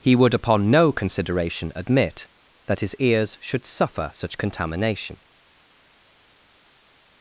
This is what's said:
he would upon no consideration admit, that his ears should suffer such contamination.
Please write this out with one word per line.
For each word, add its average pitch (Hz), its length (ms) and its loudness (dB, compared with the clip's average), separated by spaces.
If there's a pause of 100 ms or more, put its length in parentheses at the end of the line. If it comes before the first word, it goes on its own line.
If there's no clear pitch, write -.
he 127 140 6
would 123 180 6
upon 107 380 2
no 160 200 6
consideration 87 840 -4
admit, 110 520 -2 (380)
that 101 140 -4
his 101 200 -2
ears 113 400 0
should - 260 -6
suffer - 480 -2
such - 240 -8
contamination. 95 840 -4 (2000)